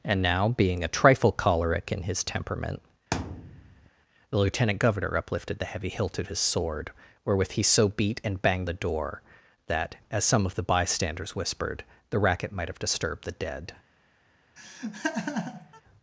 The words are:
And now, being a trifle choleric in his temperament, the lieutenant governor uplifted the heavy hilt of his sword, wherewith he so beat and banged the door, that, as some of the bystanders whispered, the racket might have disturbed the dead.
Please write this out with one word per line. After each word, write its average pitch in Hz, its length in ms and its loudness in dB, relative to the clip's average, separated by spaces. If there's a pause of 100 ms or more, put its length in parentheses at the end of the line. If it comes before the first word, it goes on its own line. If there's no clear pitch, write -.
And 101 180 2
now, 90 280 4
being 92 340 2
a 80 60 -4
trifle 123 420 6
choleric 85 600 2
in 82 120 -4
his 87 200 -2
temperament, - 580 -4 (1500)
the 113 80 2
lieutenant 101 420 2
governor 95 360 2
uplifted - 420 -4
the - 60 -4
heavy 92 240 -6
hilt - 300 -2
of 82 100 -4
his - 120 -6
sword, 80 500 -2 (340)
wherewith 95 280 2
he 113 100 0
so 107 260 6
beat 101 360 -2
and 98 180 -2
banged 92 260 2
the 85 80 -2
door, 80 480 -2 (460)
that, 82 280 -2 (140)
as 104 160 0
some 107 200 2
of 87 100 -2
the 90 80 -2
bystanders 87 720 0
whispered, - 480 -4 (260)
the 98 100 0
racket 98 320 2
might 90 160 -4
have - 120 -10
disturbed - 460 -4
the 92 60 -6
dead. 76 420 -8 (2250)